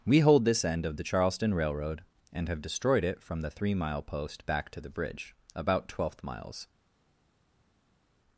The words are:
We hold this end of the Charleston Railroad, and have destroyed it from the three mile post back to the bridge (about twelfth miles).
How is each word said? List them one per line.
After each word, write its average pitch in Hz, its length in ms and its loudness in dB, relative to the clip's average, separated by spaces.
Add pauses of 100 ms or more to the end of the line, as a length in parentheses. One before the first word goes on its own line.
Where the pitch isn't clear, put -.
We 147 180 6
hold 143 240 8
this 113 200 2
end 82 220 0
of 78 100 -4
the 87 60 -6
Charleston 95 500 2
Railroad, 78 480 -2 (320)
and 82 160 -4
have 82 120 -4
destroyed 120 420 0
it - 180 -4
from - 200 -6
the 98 100 -4
three 101 240 -2
mile 76 260 -2
post - 460 -8
back 76 240 -2
to - 100 -12
the 69 80 -12
bridge - 460 -8 (200)
(about 85 320 -2
twelfth - 360 -6
miles). - 440 -12 (1700)